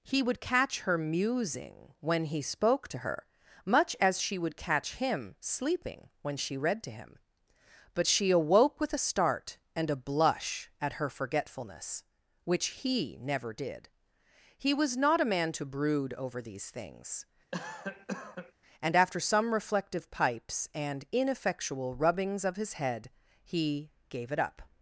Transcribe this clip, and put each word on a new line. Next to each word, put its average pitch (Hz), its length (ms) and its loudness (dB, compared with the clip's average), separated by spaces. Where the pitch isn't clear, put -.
He 269 200 2
would 240 180 0
catch 254 400 0
her 175 160 2
musing 156 1000 -2
when 165 260 0
he 151 160 -2
spoke 226 480 0
to 127 100 -8
her, - 280 -6
much 262 340 2
as 190 200 4
she - 180 -2
would 165 200 -2
catch - 380 -2
him 170 440 -4
sleeping - 720 -4
when 143 160 -4
she 135 200 -4
read 175 260 0
to - 80 -10
him 101 260 -16
but 175 140 2
she - 240 4
awoke 185 500 8
with 302 140 0
a 277 60 -2
start - 580 0
and 160 140 0
a 147 60 2
blush 143 760 0
at 143 140 -2
her 147 160 -2
forgetfulness, 127 920 -6
which 170 240 0
he 175 520 -4
never 123 320 -4
did. 107 380 -8
He 277 200 0
was 262 200 2
not 285 240 4
a 269 120 2
man 170 220 2
to 156 120 -4
brood 139 480 0
over 127 260 -6
these 113 300 -10
things; 69 560 -12
and, 160 120 0
after 180 240 6
some 220 360 2
reflective 196 560 -2
pipes - 640 -2
and 143 360 -4
ineffectual 185 840 -2
rubbings 180 500 0
of 185 140 -2
his 214 160 -6
head, 123 360 -4
he 151 480 -2
"gave 120 200 -6
it 147 80 0
up". 104 300 -4